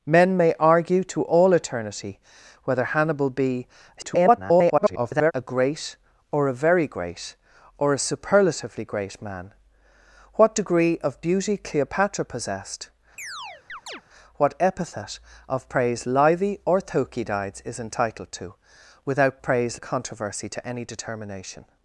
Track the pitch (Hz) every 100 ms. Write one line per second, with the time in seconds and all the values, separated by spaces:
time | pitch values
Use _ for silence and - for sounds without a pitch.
0 | - 165 185 185 170 - 160 165 160 185
1 | 180 156 - 165 190 170 - 123 107 -
2 | 101 95 _ - - _ - 127 120 156
3 | 156 143 139 131 131 123 - _ - -
4 | - 175 180 - 95 175 - 147 - 95
5 | 117 151 156 131 - 127 131 156 - -
6 | _ _ _ 147 139 123 156 180 147 98
7 | 87 85 - - _ _ - - 143 139
8 | - 139 - 196 190 - 113 - 110 107
9 | 95 - 107 92 95 _ _ _ _ _
10 | _ - - - 220 220 180 175 170 170
11 | 143 - 165 190 190 202 - 151 135 -
12 | 202 - 151 160 - 98 95 - - _
13 | _ - - 1077 932 - _ 1047 - 427
14 | _ - - _ 143 - 185 - 170 -
15 | 101 - - - - 131 _ 143 123 117
16 | 123 131 151 170 202 202 - 185 - 156
17 | 127 123 110 101 98 - - 123 110 -
18 | 117 - 92 - 90 - _ _ - _
19 | - 135 135 - - 127 120 - - 135
20 | - 110 104 - 107 - 123 123 117 110
21 | - 110 104 98 - - - _